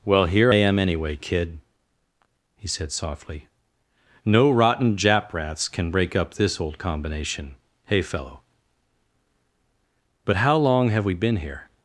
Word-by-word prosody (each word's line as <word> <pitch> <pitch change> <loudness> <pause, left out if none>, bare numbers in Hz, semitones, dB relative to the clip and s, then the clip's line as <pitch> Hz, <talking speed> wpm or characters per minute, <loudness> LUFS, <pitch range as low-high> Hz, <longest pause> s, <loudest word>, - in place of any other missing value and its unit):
"Well, 95 -1 +4
here 105 +8 +4
am 100 -1 +4
anyway, 80 -5 -1
kid," 85 0 -4 1.0
he - - -13
said - - -5
softly. 75 -1 -8 0.8
"No 115 +6 +5
rotten 115 -2 +3
Jap 105 +1 +2
rats 80 -2 -4
can 85 -1 -5
break 90 -1 -1
up - - -2
this - - -1
old 75 -2 -6
combination, 75 -5 -6 0.3
hey, - - +2
fellow? - - -9 1.8
But 105 -1 +1
how 140 +9 +4
long 125 -5 +3
have 110 -1 0
we 95 -2 -1
been 110 0 -1
here?" 70 -3 -13
95 Hz, 135 wpm, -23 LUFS, 80-110 Hz, 1.8 s, No